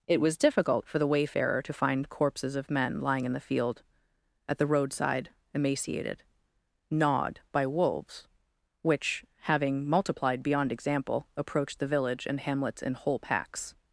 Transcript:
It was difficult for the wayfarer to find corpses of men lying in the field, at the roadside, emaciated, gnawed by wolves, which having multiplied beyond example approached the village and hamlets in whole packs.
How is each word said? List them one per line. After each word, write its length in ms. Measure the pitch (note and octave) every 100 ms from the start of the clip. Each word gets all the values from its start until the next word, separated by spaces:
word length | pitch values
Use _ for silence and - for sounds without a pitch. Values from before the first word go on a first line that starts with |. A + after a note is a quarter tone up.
| -
It 120 | E3+
was 180 | D#3 D#3+
difficult 500 | D4 A#3+ D#3+ A#2 -
for 120 | D3+
the 80 | D3
wayfarer 540 | D3 D3 C#3+ B2+ B2+
to 140 | -
find 360 | - C#3 C3+ C#3
corpses 460 | - C#3+ - C3+
of 160 | C#3 -
men 300 | C#3+ B2+ -
lying 240 | C3+ C3+
in 80 | B2+
the 80 | C3
field, 420 | - C3 A#2+ A#2 _ _ _ _ _ _ -
at 120 | D3
the 80 | D3
roadside, 640 | D3 C#3 - C#3 C3 - _ _
emaciated, 720 | - C#3 C#3 - - - - _ _ _ _ _ _ _
gnawed 520 | D#3 D3+ C3+ - - _
by 140 | D3 C3+
wolves, 600 | D#3 D#3+ D2+ - - - _ _ _ _ _
which 440 | E3 D3 - - - _
having 480 | - D3+ C#3 C3+ C#3+
multiplied 540 | E3+ G3 - C3 B2+
beyond 300 | C3+ C#3+ C#3
example 540 | A#2+ C#3+ C#3+ - A#2+ - -
approached 420 | - D3+ C#3 -
the 80 | C#3
village 400 | D3 B2+ B2+ -
and 140 | C#3
hamlets 400 | C#3+ C#3 C3 -
in 140 | -
whole 240 | C3 - B2+
packs. 560 | - G2 - - - - _